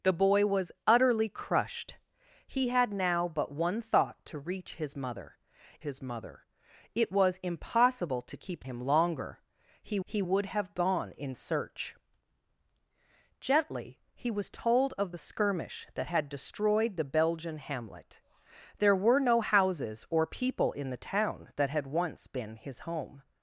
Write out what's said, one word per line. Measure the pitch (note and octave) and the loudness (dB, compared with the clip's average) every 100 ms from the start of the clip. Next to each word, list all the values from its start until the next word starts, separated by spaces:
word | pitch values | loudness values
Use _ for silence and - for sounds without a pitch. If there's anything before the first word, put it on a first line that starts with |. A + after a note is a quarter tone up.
The | F#3+ | 2
boy | E3+ G3 G3+ | 4 4 4
was | G3+ G3 F3+ - - | 4 2 -2 0 4
utterly | A#3+ B3+ A3+ A3 | 6 6 4 -2
crushed. | - - D#3+ G#2 - - - _ _ _ _ - | -4 0 0 2 -6 -10 -14 _ _ _ _ -8
He | C4+ B3 | -2 0
had | B3 A#3+ | 2 2
now | G3+ F#3 E3+ F3 | 0 0 2 0
but | D#3 C#3 | -2 -4
one | C#3+ E3+ G#3+ | 0 0 -2
thought | - G3 B2+ - | 2 4 4 -4
to | - D3+ | -10 -8
reach | C#3+ F#3+ - | -6 -6 -8
his | - D3+ | -6 -6
mother | C#3+ C3 A2+ D2 _ _ _ - - | -4 -4 -6 -10 _ _ _ -20 -10
his | D3+ C3 | -8 -8
mother. | B2+ A#2 F#2 C#2 _ _ _ - - | -6 -8 -8 -14 _ _ _ -20 -8
It | A#3 A#3 | -2 0
was | G3 F#3 F3 | 4 2 2
impossible | F3 E3+ - A#3 B3 - D#3+ B2+ | -6 -6 -2 4 4 4 -2 -2
to | - C#3+ | -4 -12
keep | - E3+ | -8 -8
him | C3+ A#2+ | -6 -6
longer. | B2+ D3+ F3 C#3+ E2+ - _ _ _ _ | 2 4 4 0 -6 -10 _ _ _ _
He | - G3+ | -6 -6
he | - G#3 | -2 -2
would | F3+ G3 F#3+ | 0 0 0
have | G#3+ F#3 | -4 -4
gone | - F3 F3+ G2+ | -2 0 0 -2
in | - C#3 | -6 -4
search. | B2+ - D#3 G#2+ - - - _ _ _ _ _ _ _ _ _ _ _ _ _ _ | -4 0 -2 -2 -8 -10 -10 _ _ _ _ _ _ _ _ _ _ _ _ _ _
Gently | - C#4+ - B2+ F#2+ - _ | 2 2 2 -6 -8 -16 _
he | _ A#3+ | _ -4
was | G#3 F#3+ | -4 -4
told | - A#3 A#3+ C4+ - | -2 2 2 2 -2
of | G3 | -4
the | E3+ | -4
skirmish | - - G3+ F#3 A#2 - - | -6 0 0 0 -4 -10 -8
that | - B2+ | -8 -2
had | E3+ C#3+ | -2 -2
destroyed | C#3 - - G#3 G#3 A3 F3 | -2 -2 0 2 2 0 -2
the | |
Belgian | C#3 D#3 D#3+ E3 E3 D#3 | 0 2 2 0 -6 -8
hamlet. | - C3 A2+ F2 - - _ _ _ - - _ | -6 -6 -6 -14 -16 -20 _ _ _ -20 -20 _
There | G#3 F#3+ | 2 4
were | G#3 C4+ | 4 4
no | C4 A#3 | 4 2
houses | A3 G3+ F#3+ E3+ A2+ G#2+ - | 4 4 4 2 -4 -4 0
or | D#3+ D#3+ | 2 0
people | - B3+ - C3+ | 0 -4 2 0
in | A2 C3+ | 0 -6
the | B2+ | -6
town | - G3 G#3 F#2+ E2 - | -4 -2 -2 -4 -10 -2
that | C#3 | 0
had | D3+ C#3 | 0 -2
once | D#3 F3 G2+ - | -2 -2 -4 -6
been | C3 A2 A2+ | -6 -6 -10
his | C#3+ B2 | -8 -8
home. | - E3+ G#2 C#3 _ _ | -4 -6 -6 -12 _ _